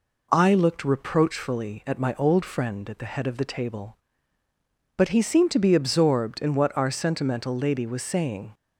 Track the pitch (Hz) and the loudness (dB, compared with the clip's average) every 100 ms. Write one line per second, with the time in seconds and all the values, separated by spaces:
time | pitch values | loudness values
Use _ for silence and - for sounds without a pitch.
0 | _ _ _ 151 185 196 170 - 139 135 | _ _ _ 4 6 6 4 0 -2 -2
1 | - 165 160 - - 120 110 107 - 127 | 0 2 2 0 -6 -6 -6 -10 -8 -2
2 | 127 120 143 180 170 - 120 101 101 110 | -2 0 2 2 0 -4 -4 -6 -10 -12
3 | 113 - 131 120 135 - 120 107 101 _ | -10 -6 -6 -4 -6 -4 -6 -8 -12 _
4 | _ _ _ _ _ _ _ _ _ - | _ _ _ _ _ _ _ _ _ 0
5 | 185 220 214 320 349 - 196 170 131 165 | 2 2 2 4 4 4 4 4 2 2
6 | 160 127 113 - 147 139 143 - 131 - | 4 2 -2 -4 -2 0 0 0 -2 -2
7 | 170 160 139 120 131 127 143 131 117 127 | -4 -2 -2 -2 -4 -2 -2 -2 -4 -6
8 | - 185 156 98 107 - _ | -4 -2 -2 -6 -10 -18 _